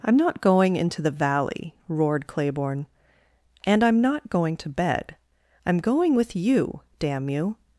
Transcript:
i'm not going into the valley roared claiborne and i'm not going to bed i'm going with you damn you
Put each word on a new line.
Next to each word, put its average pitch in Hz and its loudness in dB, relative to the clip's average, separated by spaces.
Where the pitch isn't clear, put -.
i'm 226 4
not 330 0
going 185 4
into 170 -2
the 151 0
valley 143 -2
roared 151 -2
claiborne 143 -4
and 214 4
i'm 226 4
not 277 -2
going 165 0
to - -12
bed 160 -4
i'm 175 2
going 285 2
with 240 0
you 190 0
damn 139 -2
you 165 -2